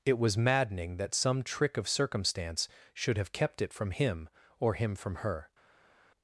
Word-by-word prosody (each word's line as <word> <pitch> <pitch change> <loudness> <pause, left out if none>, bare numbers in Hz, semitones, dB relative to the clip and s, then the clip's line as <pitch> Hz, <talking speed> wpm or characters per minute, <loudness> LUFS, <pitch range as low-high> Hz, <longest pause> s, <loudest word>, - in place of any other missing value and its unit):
It 135 -2 +4
was 115 -3 +3
maddening 115 -9 +2
that 100 +1 -4
some 130 0 +3
trick 145 +4 0
of 110 -3 -2
circumstance 95 - +1 0.3
should 120 - 0
have 100 -3 -2
kept 150 - -1
it - - -1
from 105 -3 -4
him 90 - -1 0.3
or - - +2
him 110 -3 -1
from 95 -2 -6
her. - - -4
110 Hz, 175 wpm, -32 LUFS, 95-130 Hz, 0.3 s, It